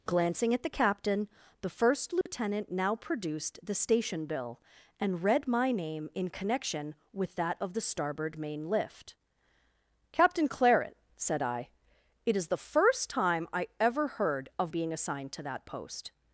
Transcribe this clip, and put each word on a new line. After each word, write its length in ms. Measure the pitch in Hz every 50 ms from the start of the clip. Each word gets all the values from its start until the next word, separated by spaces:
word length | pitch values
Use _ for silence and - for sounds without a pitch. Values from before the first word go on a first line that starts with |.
| _
Glancing 480 | - 175 175 170 170 175 - 240 233 233
at 100 | 254 -
the 60 | 320
Captain, 580 | - - 254 202 208 - - 208 202 202 208 - _ - - - _ _
the 80 | - 180
First 420 | - - 233 233 285 - - -
Lieutenant 600 | - 339 - - - - 233 202 202 214 214 -
now 240 | 180 185 185 196 220
produced 640 | 226 - - - 240 190 160 151 156 - - _ - -
the 120 | - 202
Station 500 | - - - 220 233 220 - 202 160 156
Bill, 340 | 147 160 135 123 120 120 _ _ - - - - _ _ _
and 240 | 208 196 185 170 170
read 240 | 202 240 294 -
my 240 | 262 240 233 254 262
name 380 | 247 196 165 156 156 156 156 156 _
in 140 | 196 180 175
connection 680 | - - 190 202 240 269 - - - 151 147 151 151 _ _ _ -
with 220 | 196 190 - -
that 220 | - 170 170 175 _
of 140 | 196 185 180
the 80 | 220
starboard 540 | - - - - 151 147 147 151 156 160 160
main 320 | 156 151 151 151 151 151
lift. 480 | 165 214 208 - - - - - - - _ _ _ _ _ _ _ _ _ _ _ _ _ _ _ _ _ _ _
"Captain 360 | - - 339 359 - 349 311
Claret," 500 | 277 - - 254 240 240 165 117 - - _ _ _ _
said 260 | - - - 165 143 139
I, 260 | 123 120 120 127 - _ _ _ _ _ _ _ _ _ _ _
"it 100 | 233 214
is 120 | 196 170
the 100 | - 180
first 540 | - - - - 302 370 466 523 - - -
time 360 | - 262 196 180 170 165 170 - -
I 140 | 180 175 - _ _
ever 280 | 214 240 240 294 302
heard 420 | 269 - - 208 165 143 135 135 - _
of 160 | - 180
being 240 | 160 156 165 165 160
assigned 400 | 160 156 - - 147 139 139 139 -
to 100 | - 143
that 220 | 143 131 120 _
post." 460 | - - 123 78 - - - - - _ _ _ _